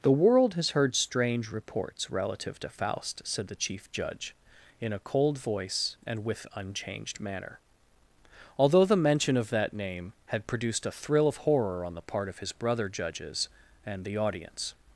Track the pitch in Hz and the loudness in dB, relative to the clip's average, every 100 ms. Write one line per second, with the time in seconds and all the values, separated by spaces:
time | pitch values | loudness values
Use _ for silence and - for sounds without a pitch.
0 | 139 139 190 254 254 175 160 147 139 - | 6 8 8 8 6 2 0 2 2 2
1 | - 123 120 120 110 107 - 113 - - | 0 0 0 0 -2 -8 -6 -6 -6 -8
2 | - 95 98 104 101 - - - 101 - | -6 -2 -2 -4 -8 -8 -12 -4 -4 -4
3 | - - - - 98 101 - 98 - - | -8 -10 -8 -6 -6 -6 -6 -6 -8 -6
4 | 80 - - _ _ - - _ 113 101 | -4 -6 -12 _ _ -20 -20 _ -6 -6
5 | - 139 147 139 - 104 92 - - - | -2 2 2 0 -4 -4 -2 -4 -4 -6
6 | - 113 110 110 - 107 98 101 - 104 | -8 -4 -4 -6 -8 -10 -8 -8 -8 -10
7 | 107 - 104 95 - - _ _ _ _ | -10 -8 -8 -8 -10 -16 _ _ _ _
8 | _ _ _ - - - 143 180 190 202 | _ _ _ -20 -14 4 6 8 8 6
9 | 151 147 - 127 113 113 104 104 98 90 | 6 4 4 2 2 0 0 -4 -6 -8
10 | 87 - - 110 - 117 117 107 104 - | -10 -14 -6 -6 -4 -2 -2 -2 -4 -8
11 | - 151 151 - - 147 104 90 87 85 | 0 4 4 2 2 4 2 -2 -6 -8
12 | - 107 98 - 98 - 117 117 101 98 | -6 -4 -4 -6 -10 -4 -2 0 -2 -4
13 | 101 - 78 - - - _ _ - 95 | -6 -6 -8 -6 -6 -8 _ _ -10 -8
14 | 95 104 107 90 80 - - - _ | -6 0 0 -2 -12 -10 -10 -12 _